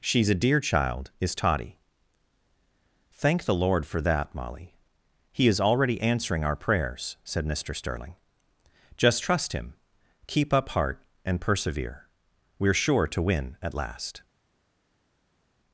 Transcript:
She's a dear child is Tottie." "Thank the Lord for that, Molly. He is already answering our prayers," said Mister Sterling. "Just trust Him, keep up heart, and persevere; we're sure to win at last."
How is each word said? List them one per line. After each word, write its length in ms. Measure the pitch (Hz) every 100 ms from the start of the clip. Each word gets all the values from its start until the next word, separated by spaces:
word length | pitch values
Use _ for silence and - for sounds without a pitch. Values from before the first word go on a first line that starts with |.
She's 260 | - 123 104
a 60 |
dear 240 | 92 123 147
child 520 | - 78 67 62 65 _
is 160 | 90
Tottie." 420 | - 92 73 58 - _ _ _ _ _ _ _ _ _ _ _ _ _
"Thank 320 | _ 143 175 -
the 80 |
Lord 300 | 92 92 90
for 160 | 73 85
that, 320 | 82 76 -
Molly. 440 | 73 60 67 90 _ _ _ _ _ _
He 160 | - 123
is 100 | 98
already 420 | 101 123 131 117
answering 440 | 113 120 - 82
our 100 | 76
prayers," 640 | 73 - 101 64 65 - -
said 200 | - -
Mister 280 | 76 76 -
Sterling. 420 | 71 - 60 62 80 _ _ _ _ _ _ _
"Just 300 | - 120 -
trust 300 | - - -
Him, 200 | 67 60 - _ _ _ _ -
keep 260 | 147 147
up 160 | 139 -
heart, 340 | 95 69 64 _ _
and 160 | - 90
persevere; 680 | - 98 92 73 60 60 _ _ _ _ _ _
we're 160 | 98
sure 320 | 95 - 131 76
to 160 | -
win 340 | 85 82 65 71
at 100 | 87
last." 480 | 65 60 - - - _ _ _ _ _ _ _ _ _ _ _ _ _ _ _